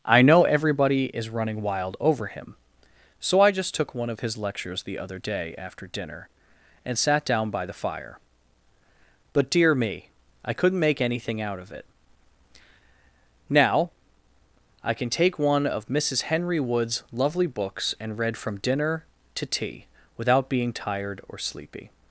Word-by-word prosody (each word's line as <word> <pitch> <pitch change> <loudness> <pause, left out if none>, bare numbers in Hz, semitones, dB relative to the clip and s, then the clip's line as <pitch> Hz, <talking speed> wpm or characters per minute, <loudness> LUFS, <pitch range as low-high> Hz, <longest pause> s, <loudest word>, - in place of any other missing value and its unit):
I 115 +3 +9
know 160 +6 +10
everybody 140 -3 +3
is 115 -1 -5
running 110 -1 -4
wild 95 -2 -3
over 145 -8 +2
him, 100 - -12 0.6
so 185 - +3
I 200 +1 +9
just 190 -2 -3
took 155 - -2
one 120 -2 -4
of 115 0 -7
his 115 -2 -3
lectures 100 -3 -5
the 100 0 -8
other 95 0 -9
day - - -5
after - - -12
dinner, - - -10 0.6
and 125 -2 -5
sat 145 +4 +4
down 110 -5 0
by - - -4
the - - -9
fire. - - -7 1.2
But 140 -1 +2
dear 165 -3 +6
me! 115 -6 -2 0.4
I - - -3
couldn't 185 +1 +2
make 150 -4 +2
anything 120 -2 -2
out 100 -3 -5
of 90 - -17
it. - - -13 1.6
Now, - - +5 0.9
I - - -1
can 125 - -4
take 175 +9 +2
one 145 -1 +2
of 110 -5 -5
Missus 140 -1 +1
Henry 170 +1 0
Wood's 120 -3 -1
lovely 145 +9 +1
books 100 - -3
and 110 -1 -7
read 115 0 -2
from 105 -2 -6
dinner 150 +9 -1 0.3
to - - -3
tea, - - -4 0.3
without 125 +3 +3
being 120 -3 -1
tired 100 -2 -5
or - - -13
sleepy." - - -8
125 Hz, 160 wpm, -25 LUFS, 110-150 Hz, 1.6 s, know